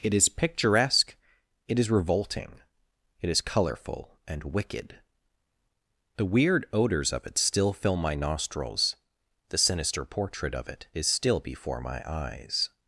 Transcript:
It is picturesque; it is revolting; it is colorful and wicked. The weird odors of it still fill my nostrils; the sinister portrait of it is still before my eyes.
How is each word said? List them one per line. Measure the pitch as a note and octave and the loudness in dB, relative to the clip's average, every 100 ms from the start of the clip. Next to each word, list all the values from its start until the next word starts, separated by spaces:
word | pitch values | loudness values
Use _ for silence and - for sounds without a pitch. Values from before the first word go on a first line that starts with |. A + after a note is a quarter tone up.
It | A2 | 2
is | G2+ - | 4 2
picturesque; | - E3 - A2+ G#2 C3+ - - - _ _ _ _ - | 2 -2 2 4 4 4 2 0 -6 _ _ _ _ -2
it | A2+ | 0
is | A2 | 4
revolting; | A2 E2+ F2+ - - - - _ _ _ _ _ _ | 4 4 0 0 -8 -8 -16 _ _ _ _ _ _
it | F2 | 0
is | D#2+ | 0
colorful | - A2+ E2 - - - - _ - | 2 2 2 -2 -6 -8 -10 _ -10
and | D#2 | -8
wicked. | D2 F2+ - A2 - - _ _ _ _ _ _ _ _ _ _ _ - | -2 -4 -2 -8 -10 -20 _ _ _ _ _ _ _ _ _ _ _ -4
The | |
weird | G2 A2 D#3+ F3+ - | 2 4 4 2 0
odors | G#2+ A#2 D#2+ C2+ | 2 2 2 0
of | B1+ - | -4 -4
it | - | -2
still | - G2+ G2 | 0 2 0
fill | G2+ G2+ F#2 | 2 0 2
my | D#2+ | 0
nostrils; | D2 D2 D#2 - D2+ B1+ G1+ - - _ _ _ _ _ | 0 -2 -2 -4 -6 -4 -2 -2 -2 _ _ _ _ _
the | G2 | 0
sinister | - F2+ D2+ - | 2 2 -2 -4
portrait | C2+ - G2 - D2 | -6 -6 -6 -4 -4
of | C2 - | -4 -8
it | C2+ - | -14 -10
is | D#2 D#2 | -4 -2
still | - C3 F#2 | 0 2 0
before | - C2 - B1+ | -2 -10 -6 -6
my | B1+ B1+ - | -6 -8 -6
eyes. | D#2+ C2 A#1 - - - _ | -6 -6 -8 -6 -4 -4 _